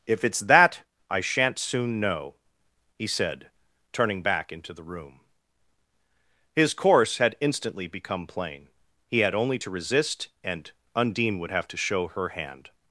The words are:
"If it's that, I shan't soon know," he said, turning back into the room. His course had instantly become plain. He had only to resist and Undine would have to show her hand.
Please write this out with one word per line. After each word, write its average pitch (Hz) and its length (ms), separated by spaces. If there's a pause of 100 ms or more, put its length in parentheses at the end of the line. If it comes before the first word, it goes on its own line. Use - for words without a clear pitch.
"If 113 160
it's 117 160
that, 151 420 (280)
I 95 120
shan't 131 380
soon 120 400
know," 82 360 (640)
he 110 100
said, 78 420 (420)
turning 104 300
back 87 300
into 82 220
the 80 100
room. 78 360 (1400)
His 156 180
course 151 440
had 117 220
instantly 110 480
become 90 400
plain. 73 400 (400)
He 117 120
had 98 140
only 123 260
to - 120
resist 110 600 (140)
and 87 280 (240)
Undine 113 440
would 85 120
have 90 180
to - 80
show 92 300
her 90 220
hand. 69 420 (200)